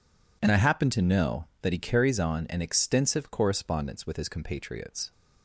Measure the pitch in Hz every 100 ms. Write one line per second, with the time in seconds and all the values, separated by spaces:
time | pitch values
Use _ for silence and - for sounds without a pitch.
0 | _ _ _ _ 104 101 139 156 135 117
1 | 90 95 73 58 - _ 92 87 - 120
2 | 131 113 82 80 80 87 82 - - 127
3 | 139 156 - - 104 98 - 80 71 -
4 | - 80 76 80 78 71 - - - -
5 | - _ _ _